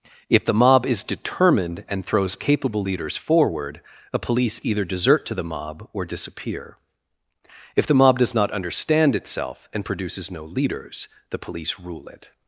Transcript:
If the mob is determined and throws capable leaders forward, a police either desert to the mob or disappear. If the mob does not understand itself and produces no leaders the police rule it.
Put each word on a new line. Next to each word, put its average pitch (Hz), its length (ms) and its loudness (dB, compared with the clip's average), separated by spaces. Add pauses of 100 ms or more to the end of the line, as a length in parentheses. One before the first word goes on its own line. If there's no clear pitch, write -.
(280)
If 113 160 4
the 110 80 2
mob 123 320 6
is 127 180 -2
determined 101 840 0
and 98 160 -4
throws 98 300 0
capable 120 480 -2
leaders 87 360 -4
forward, 80 640 0 (320)
a 113 60 -2
police 120 440 0
either 104 220 0
desert 92 420 2
to 110 80 -6
the 90 80 -4
mob 78 500 -8
or 95 120 -4
disappear. - 720 -8 (960)
If - 120 2
the 147 80 4
mob 131 240 8
does 123 160 2
not 104 160 2
understand 131 640 2
itself - 580 -4
and 104 120 -4
produces 92 460 -4
no 80 140 -8
leaders 85 640 -4 (220)
the - 80 -4
police 85 400 -8
rule 82 300 -10
it. - 220 -20 (160)